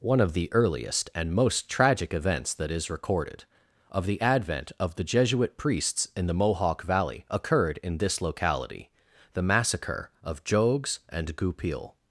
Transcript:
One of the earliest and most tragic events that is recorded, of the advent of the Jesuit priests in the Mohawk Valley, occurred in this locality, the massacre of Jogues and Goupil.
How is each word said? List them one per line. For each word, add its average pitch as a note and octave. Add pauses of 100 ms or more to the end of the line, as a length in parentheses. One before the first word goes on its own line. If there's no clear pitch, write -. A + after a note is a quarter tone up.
One B2+
of F#2
the E2+
earliest E2
and E2
most B2
tragic C3
events E2
that D2+
is E2
recorded, E2 (480)
of F#2
the G2+
advent F#2+
of F2
the F#2
Jesuit A#2+
priests - (100)
in F#2
the F2
Mohawk F#2
Valley, F#2
occurred G#2
in E2+
this G2
locality, C#2+ (460)
the F2+
massacre G2 (140)
of D#2+
Jogues A#2
and E2
Goupil. F2 (160)